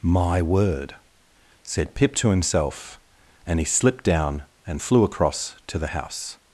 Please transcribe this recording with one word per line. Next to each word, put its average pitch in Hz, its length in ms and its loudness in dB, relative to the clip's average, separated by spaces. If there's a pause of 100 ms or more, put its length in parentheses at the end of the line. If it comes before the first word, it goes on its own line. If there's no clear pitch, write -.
"My 87 380 2
word!" 85 540 0 (680)
said - 320 -4
Pip 143 220 0
to - 140 2
himself, 87 720 -2 (460)
and 82 140 0
he 78 60 0
slipped - 380 0
down 76 420 0 (200)
and 76 160 -6
flew 120 240 4
across - 520 0 (120)
to - 100 -6
the 78 100 -2
house. - 500 -8 (160)